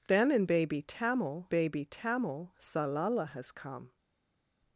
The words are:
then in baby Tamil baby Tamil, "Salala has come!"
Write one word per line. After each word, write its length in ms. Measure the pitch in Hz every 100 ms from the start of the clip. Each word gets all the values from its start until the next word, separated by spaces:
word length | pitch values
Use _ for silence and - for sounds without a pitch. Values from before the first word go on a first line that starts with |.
| -
then 240 | 196 254
in 160 | 262 180
baby 340 | 170 156 147
Tamil 680 | - - 233 254 156 156 185
baby 340 | 170 160 147
Tamil, 720 | 143 - 233 247 208 139 180 _
"Salala 720 | - - 147 143 185 240 151
has 240 | 139 -
come!" 400 | - 139 127 123 _ _ _ _ _ _ _ _